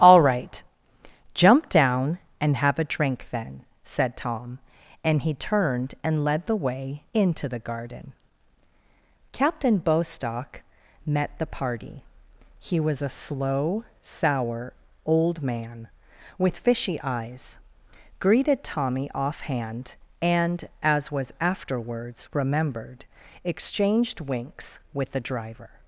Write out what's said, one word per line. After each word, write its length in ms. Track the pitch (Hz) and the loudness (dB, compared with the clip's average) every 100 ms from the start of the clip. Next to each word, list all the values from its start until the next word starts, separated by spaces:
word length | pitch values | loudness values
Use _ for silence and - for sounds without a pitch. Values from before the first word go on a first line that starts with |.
"All 180 | 180 180 | 12 10
right: 440 | 143 123 - - - _ _ _ - - - | 8 2 -4 -12 -14 _ _ _ -20 -20 -10
jump 340 | - 180 277 - | 6 8 8 6
down 480 | 165 131 127 135 175 _ _ | 4 4 2 0 -4 _ _
and 160 | 151 127 | 0 2
have 220 | 143 143 | 2 0
a 40 | |
drink 440 | 151 - 143 127 - | -4 0 -2 -2 -6
then," 320 | 120 127 135 - _ | -8 -8 -14 -18 _
said 320 | - - 127 - | -8 -2 -2 -2
Tom, 400 | 123 117 120 123 - - - - | -6 -6 -8 -14 -16 -20 -20 -4
and 180 | 160 156 | 0 2
he 140 | 160 | 0
turned 580 | 143 - 208 165 123 131 - | -4 0 2 2 0 -4 -4
and 200 | 160 156 | -2 0
led 240 | 147 156 202 | 2 0 -2
the 80 | |
way 480 | 220 135 131 135 147 _ | -2 -2 -4 -8 -10 _
into 340 | 220 190 160 135 | 2 2 0 -4
the 120 | 120 | -6
garden. 540 | - 117 120 123 131 - _ _ _ _ _ _ _ _ _ _ - | -6 -8 -10 -14 -16 -20 _ _ _ _ _ _ _ _ _ _ -20
Captain 460 | - 285 - 247 202 | -2 -2 2 2 2
Bostock 880 | 160 160 170 - 120 117 127 - - _ _ _ | 2 2 0 -4 -6 -6 -8 -16 -20 _ _ _
met 320 | - 147 143 - | -4 -2 -2 -6
the 80 | |
party: 580 | 156 - 131 117 - 135 - - - - - - | -8 -4 -4 -4 -8 -16 -20 -20 -20 -20 -20 -20
he 220 | - 170 | -2 0
was 240 | 151 139 | 0 -2
a 120 | 139 | -4
slow, 680 | - - 135 135 135 151 208 226 _ | -6 -6 -4 -2 0 0 -4 -8 _
sour 720 | - - 156 139 117 117 123 - _ _ | -12 0 0 2 -2 -4 -10 -14 _ _
old 380 | - 160 165 165 | 0 2 2 0
man, 440 | 135 117 117 117 113 - - - - - | -4 -4 -8 -12 -16 -20 -20 -20 -20 -2
with 220 | 185 - | -2 2
fishy 400 | - 240 - 165 | 0 2 0 -4
eyes; 560 | 135 120 113 127 - - - - - - - - | -4 -4 -6 -10 -12 -14 -20 -20 -20 -20 -20 0
greeted 420 | 185 233 277 277 | 4 4 4 0
Tommy 480 | - - 131 131 139 | 0 -2 -2 -2 -4
offhand, 840 | 139 139 147 - 127 113 113 127 - - _ | -2 -4 -4 -4 -4 -4 -8 -10 -16 -20 _
and 460 | 175 175 170 175 - - | 0 2 0 -2 -8 -4
(as 300 | 151 147 - | 0 0 0
was 220 | 143 131 - | -4 -4 -2
afterwards 880 | 175 185 - 127 117 117 120 120 - | -4 -2 -4 -6 -4 -8 -8 -12 -4
remembered) 720 | 147 135 147 160 117 123 127 - - - - | -2 0 0 0 -4 -12 -16 -20 -20 -20 -8
exchanged 800 | 180 - - - 202 220 240 - | -6 -4 -4 0 2 2 0 -4
winks 580 | 139 123 131 - - - _ | -4 -4 -6 -10 -10 -10 _
with 180 | 139 135 | -4 -4
the 80 | 135 | -4
driver. 520 | - 127 110 113 110 - | -4 -6 -6 -14 -18 -20